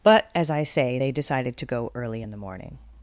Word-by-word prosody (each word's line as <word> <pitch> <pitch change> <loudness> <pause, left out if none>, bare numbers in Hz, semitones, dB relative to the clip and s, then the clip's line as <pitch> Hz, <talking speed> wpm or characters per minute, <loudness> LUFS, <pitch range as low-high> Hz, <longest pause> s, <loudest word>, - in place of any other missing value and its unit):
But, 220 +1 +7
as 170 -2 +1
I 150 -1 0
say, 140 -4 +2
they 135 +1 -1
decided 130 -3 -1
to - - -5
go 120 -2 -5
early 115 -2 -7
in 110 -1 -11
the 105 - -13
morning. 95 -3 -14
125 Hz, 240 wpm, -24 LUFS, 115-150 Hz, -, But